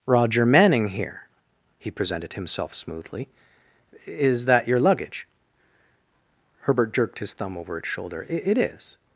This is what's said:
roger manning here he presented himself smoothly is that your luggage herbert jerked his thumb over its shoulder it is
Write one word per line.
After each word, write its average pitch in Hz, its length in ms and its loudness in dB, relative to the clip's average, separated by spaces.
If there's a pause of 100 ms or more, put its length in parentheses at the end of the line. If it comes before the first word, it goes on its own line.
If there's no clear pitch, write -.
roger 120 400 4
manning 131 440 6
here 92 400 -8 (480)
he - 140 -8
presented 85 420 -6
himself 87 400 -6
smoothly 82 560 -10 (760)
is 135 400 0
that 123 220 4
your 123 120 2
luggage - 480 0 (1300)
herbert 117 320 2
jerked - 260 -2
his 104 140 -8
thumb 95 240 -8
over 85 200 -8
its 85 100 -10
shoulder 87 420 -8
it 170 280 0
is - 400 -4 (180)